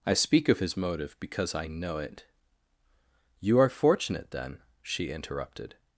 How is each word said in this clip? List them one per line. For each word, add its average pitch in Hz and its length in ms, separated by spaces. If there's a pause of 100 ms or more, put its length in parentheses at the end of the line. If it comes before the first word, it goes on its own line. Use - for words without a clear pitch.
I - 80
speak - 360
of 117 100
his 92 160
motive 85 440
because - 340
I 80 140
know 82 300
it." - 280 (1120)
"You 110 200
are 131 100
fortunate, 147 640
then," 65 300 (200)
she 80 300
interrupted. - 640 (220)